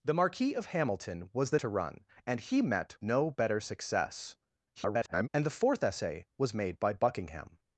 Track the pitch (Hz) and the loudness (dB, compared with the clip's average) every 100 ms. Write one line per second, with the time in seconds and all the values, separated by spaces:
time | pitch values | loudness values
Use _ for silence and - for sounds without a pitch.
0 | 147 160 180 - 262 269 - 170 135 98 | 2 2 2 2 0 0 -2 0 2 0
1 | - 87 90 120 135 151 117 101 82 - | -4 -8 -4 -2 2 2 2 0 -2 -6
2 | _ - - 123 - 262 208 98 82 - | _ -10 -4 -2 2 2 4 0 -2 -6
3 | 104 123 156 135 113 107 - 104 - 101 | 0 2 2 0 0 0 -2 -10 0 0
4 | 78 - - - _ _ _ - 101 107 | 0 -6 -14 -18 _ _ _ -4 0 0
5 | - 170 - 147 151 - 247 269 110 - | 0 -2 0 0 0 2 2 4 0 0
6 | 92 78 - - 131 104 95 87 104 101 | -4 -4 -12 -2 -2 0 -4 0 0 2
7 | 120 113 85 80 - - _ | 0 0 -8 -10 -14 -20 _